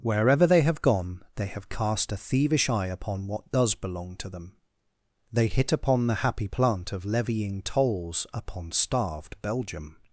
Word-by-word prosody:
Wherever 125 Hz, +9 st, +5 dB
they 175 Hz, -1 st, +7 dB
have 155 Hz, 0 st, +1 dB
gone 90 Hz, -7 st, +1 dB
they 105 Hz, -, -3 dB
have 100 Hz, 0 st, -10 dB
cast 110 Hz, -2 st, -1 dB
a -, -, -2 dB
thievish 135 Hz, +9 st, +2 dB
eye 105 Hz, -6 st, 0 dB
upon 95 Hz, +1 st, -6 dB
what 105 Hz, +1 st, -7 dB
does 125 Hz, -5 st, +3 dB
belong 90 Hz, -1 st, -8 dB
to 95 Hz, -, -8 dB
them. 90 Hz, 0 st, -14 dB, 0.7 s
They 115 Hz, 0 st, +3 dB
hit 130 Hz, +3 st, 0 dB
upon 130 Hz, -6 st, +2 dB
the 115 Hz, -, +2 dB
happy 105 Hz, +2 st, -1 dB
plant 105 Hz, -3 st, 0 dB
of 95 Hz, -1 st, -7 dB
levying 105 Hz, -3 st, -2 dB
tolls 95 Hz, -9 st, 0 dB
upon 90 Hz, -3 st, -9 dB
starved 75 Hz, -2 st, 0 dB
Belgium. 95 Hz, -9 st, -6 dB
105 Hz, 165 wpm, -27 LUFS, 95-125 Hz, 0.7 s, they